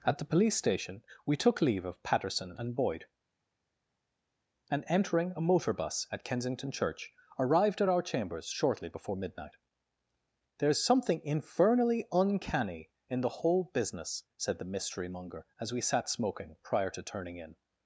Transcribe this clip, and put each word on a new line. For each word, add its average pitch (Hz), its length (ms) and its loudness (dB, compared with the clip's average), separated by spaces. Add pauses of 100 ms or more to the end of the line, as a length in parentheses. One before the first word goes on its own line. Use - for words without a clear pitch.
At 139 140 2
the 156 80 -6
police 202 300 4
station 95 480 0 (240)
we 147 100 2
took - 240 4
leave 101 240 2
of 90 160 -6
Patterson - 560 -2
and 120 180 -6
Boyd, 98 300 0 (1600)
and 143 180 -2
entering 180 480 2
a 165 60 -6
motor 165 320 4
bus 80 380 -4
at 101 120 -8
Kensington 127 460 -4
Church, - 420 -4 (280)
arrived 175 420 4
at 190 80 4
our 180 140 4
chambers 87 460 -4
shortly 117 420 0
before - 260 -6
midnight. 87 400 -8 (1000)
"There's 147 260 2
something 240 400 4
infernally 226 880 2
uncanny 156 760 0 (180)
in 127 140 -2
the - 180 -2
whole 175 320 2
business," 95 520 -4 (120)
said 95 220 -4
the 90 80 -8
Mystery 92 420 -4
monger 90 380 -8 (120)
as 117 140 -6
we 123 80 -2
sat - 300 0
smoking, 95 540 -4
prior 98 260 0
to - 120 -8
turning 87 360 -8
in. 82 180 -14 (300)